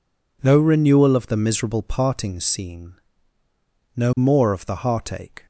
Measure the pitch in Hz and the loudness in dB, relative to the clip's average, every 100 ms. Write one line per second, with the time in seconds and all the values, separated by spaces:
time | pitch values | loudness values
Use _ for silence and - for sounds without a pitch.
0 | _ _ _ _ 131 143 156 156 151 143 | _ _ _ _ 4 4 4 4 4 6
1 | 139 127 - 110 107 110 113 113 - - | 6 2 0 -2 -2 -2 -4 -6 -4 -2
2 | 131 131 104 90 - - 90 85 87 87 | -2 -4 -8 -8 -8 -8 -10 -14 -20 -20
3 | _ _ _ _ _ _ _ _ _ 120 | _ _ _ _ _ _ _ _ _ -4
4 | 120 123 127 143 113 95 - 95 127 113 | -2 0 2 2 2 -2 -6 -6 -4 -4
5 | - 92 90 - | -6 -12 -14 -20